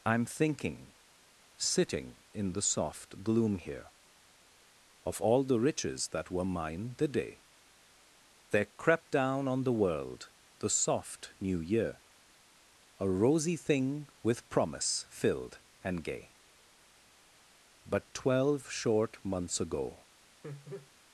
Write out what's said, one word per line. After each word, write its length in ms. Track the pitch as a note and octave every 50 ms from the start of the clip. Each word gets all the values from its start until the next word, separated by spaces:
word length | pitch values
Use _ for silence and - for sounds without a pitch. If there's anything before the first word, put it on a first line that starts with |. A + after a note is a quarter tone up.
| _
I'm 220 | A2 A2+ A#2 A#2+
thinking, 680 | - - - D#3 D#3 D3 - - F2 C2+ B1 C2 - - - - - - - - - - - - - -
sitting 580 | - - - - F#3 F3 - - D#2 C2 B1 B1 - - - -
in 200 | G#2 G2+ F#2+ F2
the 80 | G2+ -
soft 600 | - - - F2 D2 - - - - - - G2
gloom 360 | A2 A2+ A#2 A2+ G#2+ G2+ F2+
here, 320 | - D#2 C#2 B1 A1+ - - - - - - - - - - _ - - - - - - - - - _ - - -
Of 180 | F2+ F#2 -
all 220 | - G#2+ A#2+ C3+ C#3
the 160 | C3 C3 A2
riches 480 | A#2 D3+ D#3+ - - D#2+ C2 C2 -
that 240 | - - D#2+ D#2 -
were 140 | F2+ F2 F#2
mine 500 | F#2+ F2+ F2 D#2+ D#2 D#2+ F2 A2 B2 A#2+
the 100 | - D3
day 360 | D#3 B2 G#2+ C2 A1 - - - - - - - - - - - - - - - - - - - - - - - -
There 160 | - G#2 G#2
crept 460 | - - - - D#3+ E3 E3 - -
down 360 | - C#3+ C3 C3 C3+ C3+ C#3
on 160 | C3+ B2+ C3 B2+
the 100 | C3 A#2+
world 580 | G#2+ G#2 F2+ D#2+ D2 C2+ B1+ B1 A#1+ - - _ _ - _ -
the 140 | - - G#2
soft 640 | - - - - C#3 G#2 - - - - - - - -
new 200 | G2+ F#2+ F#2 E2+
year, 400 | D#2+ E2 G#2+ A2+ G2 D2 B1 - - - - - - - - - _ _ _ - - - - - - - - -
A 80 | G2+
rosy 480 | F#2+ F#2 F#2 G#2+ B2+ D#3 E3+ D3 F3 E3+
thing 540 | D3+ - - D3+ C3+ B2+ C3+ C#3+ D3+ D3 - - - -
with 260 | A2 A#2+ - - -
promise 560 | - D3 A2 E2 C#2+ C#2 - - - - - -
filled 480 | - - - A2 E2 C2 B1+ B1 - - - - - - -
and 200 | F#2+ F#2 E2+ D2
gay. 300 | D2+ C2+ A#1 - - - - - - - - - - - _ - - - - - - - - - - - - - - - - - - - - -
But 260 | - G2 G2+ - -
twelve 600 | - - - C3+ B2+ C3 C3 C#3+ D3 C#3 - -
short 520 | - - - B2+ A2 G#2+ A2 A2 - - -
months 380 | G2 F#2+ F#2 F2 E2+ - -
ago! 440 | F#2 E2 D#2 D2 C2 B1 - - - - - - - - - - - D3+ C#3 - - D3+ F#3+ G3 - - - - - -